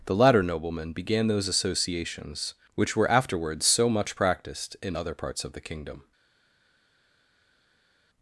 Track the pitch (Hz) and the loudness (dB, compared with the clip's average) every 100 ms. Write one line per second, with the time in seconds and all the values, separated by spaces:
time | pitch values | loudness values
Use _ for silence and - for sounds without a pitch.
0 | - 95 127 113 90 82 82 82 80 82 | -2 6 8 6 2 -2 -4 -6 -6 -8
1 | 90 110 110 104 98 - 98 85 - 85 | -2 0 2 0 0 0 0 -2 -2 -4
2 | 82 - 76 78 - - _ - 107 110 | -6 -8 -12 -8 -10 -12 _ -2 0 2
3 | 104 123 - 90 80 78 - - 120 104 | 4 4 2 -4 -4 0 2 4 4 2
4 | 101 - 95 90 - - - - 98 82 | -2 2 2 2 -6 -12 -12 -8 -6 -4
5 | 82 73 71 - 71 76 - 80 69 - | -6 -6 -6 -6 -8 -10 -10 -10 -10 -14
6 | _ _ _ _ _ _ _ _ _ _ | _ _ _ _ _ _ _ _ _ _
7 | _ _ _ _ _ _ _ _ _ _ | _ _ _ _ _ _ _ _ _ _
8 | _ _ | _ _